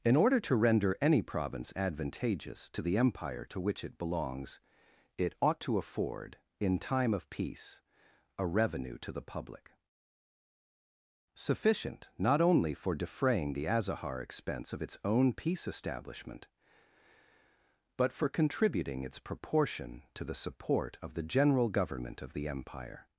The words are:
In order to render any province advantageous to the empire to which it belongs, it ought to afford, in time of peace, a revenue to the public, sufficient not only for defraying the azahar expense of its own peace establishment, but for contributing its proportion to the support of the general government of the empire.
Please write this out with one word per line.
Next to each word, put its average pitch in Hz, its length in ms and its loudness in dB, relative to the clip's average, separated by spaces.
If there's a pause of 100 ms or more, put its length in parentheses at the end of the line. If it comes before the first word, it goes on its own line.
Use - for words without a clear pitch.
In 120 120 6
order 226 260 6
to - 140 2
render 107 440 6
any 147 220 6
province 71 540 -4
advantageous 78 920 -2
to - 120 -6
the 85 160 0
empire 78 540 0
to 95 100 -6
which 98 240 -2
it 76 140 -10
belongs, 73 600 -4 (600)
it 113 240 0
ought 151 180 2
to 117 160 0
afford, 58 640 -4 (200)
in 92 200 4
time 127 340 2
of 95 160 -2
peace, - 540 -6 (560)
a 98 80 0
revenue 80 540 0
to - 120 -8
the 67 100 -6
public, - 500 -10 (1600)
sufficient - 720 0 (100)
not 127 220 4
only 151 320 6
for 82 240 -2
defraying 90 560 0
the 71 140 -2
azahar 87 560 -2
expense - 500 -6
of 78 100 -6
its - 220 -6
own 120 300 4
peace - 340 -4
establishment, - 800 -8 (1500)
but 127 160 2
for 143 160 0
contributing 101 720 0
its 65 140 -8
proportion 73 840 -4 (100)
to - 100 -8
the 69 100 -4
support - 680 -2
of 78 100 -10
the 85 100 -4
general 127 460 4
government 71 540 -4
of 65 100 -10
the 73 160 -4
empire. 65 580 -8 (120)